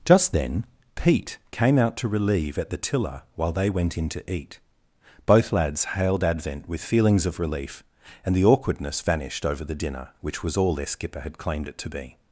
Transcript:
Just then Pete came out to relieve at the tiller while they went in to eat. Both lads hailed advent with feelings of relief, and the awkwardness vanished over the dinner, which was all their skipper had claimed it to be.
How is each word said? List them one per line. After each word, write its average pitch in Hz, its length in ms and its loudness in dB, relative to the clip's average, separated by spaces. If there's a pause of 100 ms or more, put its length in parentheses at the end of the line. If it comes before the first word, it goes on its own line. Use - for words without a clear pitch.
Just - 260 6
then 73 340 -2 (300)
Pete - 420 0 (140)
came 131 260 2
out 117 200 2
to 120 100 -4
relieve 101 500 0
at 85 120 -6
the 85 80 -4
tiller 76 460 -4 (120)
while 82 160 -2
they 95 180 0
went 87 280 0
in 80 120 -2
to - 220 -8
eat. 80 280 -8 (680)
Both 110 260 6
lads 78 340 0
hailed 95 380 0
advent 78 440 -2
with 82 140 -6
feelings 104 440 4
of 87 140 -2
relief, 76 440 -6 (420)
and 92 100 2
the 92 100 4
awkwardness 101 560 2
vanished 80 440 -2
over 73 180 -2
the 76 120 -6
dinner, 69 340 -6 (120)
which - 220 -8
was 82 140 -2
all 95 180 2
their 71 100 -6
skipper - 360 -10
had 76 160 -10
claimed 76 300 -4
it 71 120 -14
to - 100 -10
be. 69 300 -10 (140)